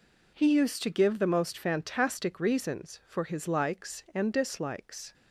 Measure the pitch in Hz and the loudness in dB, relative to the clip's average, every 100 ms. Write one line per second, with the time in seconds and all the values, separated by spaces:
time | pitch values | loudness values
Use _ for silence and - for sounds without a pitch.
0 | _ _ _ - 302 294 269 - 214 170 | _ _ _ 2 4 6 2 0 -4 4
1 | 196 214 185 175 170 - 175 156 - - | 4 4 2 2 0 -2 -2 -2 -2 0
2 | 254 - 180 - 180 262 - 123 - - | 0 0 -6 0 0 0 -2 -6 -10 -18
3 | _ - 165 160 170 160 143 185 - - | _ -6 -4 -4 -2 0 0 -4 -10 -14
4 | - 190 214 262 262 - 147 120 - - | -8 -2 0 0 -2 -4 -6 -6 -12 -16
5 | - _ _ | -16 _ _